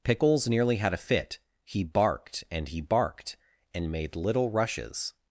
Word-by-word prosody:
Pickles 145 +2 +4
nearly 120 0 +3
had 100 -2 +1
a 90 - -3
fit, - - 0 0.3
he 100 - -3
barked 80 -3 +1
and 80 -3 -5
he 80 +1 -6
barked 75 - 0 0.3
and 85 -2 -4
made 80 -1 -5
little 110 +8 +1
rushes. 110 0 -2
100 Hz, 160 wpm, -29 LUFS, 80-120 Hz, 0.3 s, Pickles